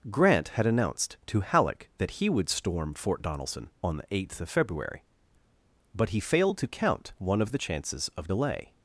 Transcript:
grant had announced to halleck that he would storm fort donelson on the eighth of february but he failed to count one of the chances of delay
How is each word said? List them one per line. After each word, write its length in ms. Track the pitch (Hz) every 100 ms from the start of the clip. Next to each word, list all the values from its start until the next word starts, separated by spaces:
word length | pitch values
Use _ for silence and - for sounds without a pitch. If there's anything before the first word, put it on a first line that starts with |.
| -
grant 400 | 110 190 101 78
had 160 | -
announced 520 | 113 113 92 - - - -
to 140 | 110
halleck 500 | 95 170 92 - - -
that 220 | 92 -
he 60 | 208
would 220 | 131 87
storm 460 | - 101 85 78
fort 260 | 76 101 85
donelson 480 | 85 73 65 - - _
on 140 | 92 76
the 60 | -
eighth 320 | 101 92 -
of 80 | 82
february 540 | 170 127 78 57 - _ _ _ _ _ _ _ _ _
but 160 | 98 110
he 100 | 107
failed 380 | - 160 190 196
to 100 | 123
count 460 | - 214 98 - -
one 200 | 92 101
of 120 | 110
the 80 | 135
chances 520 | - 76 - 67 - -
of 120 | 80
delay 480 | 98 139 69 - _